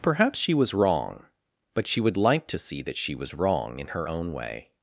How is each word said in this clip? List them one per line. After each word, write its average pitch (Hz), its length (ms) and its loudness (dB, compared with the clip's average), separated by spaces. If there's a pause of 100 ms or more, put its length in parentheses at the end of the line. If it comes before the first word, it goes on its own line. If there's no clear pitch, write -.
Perhaps 208 380 2
she 170 160 2
was 135 180 4
wrong, 80 520 2 (500)
but - 100 0
she - 160 0
would 107 160 2
like 123 300 2
to - 100 -4
see - 240 -4
that - 160 -6
she - 160 -4
was 65 220 -8
wrong 71 440 0
in 71 100 -10
her 80 200 -6
own 82 260 -4
way. 57 360 -10 (140)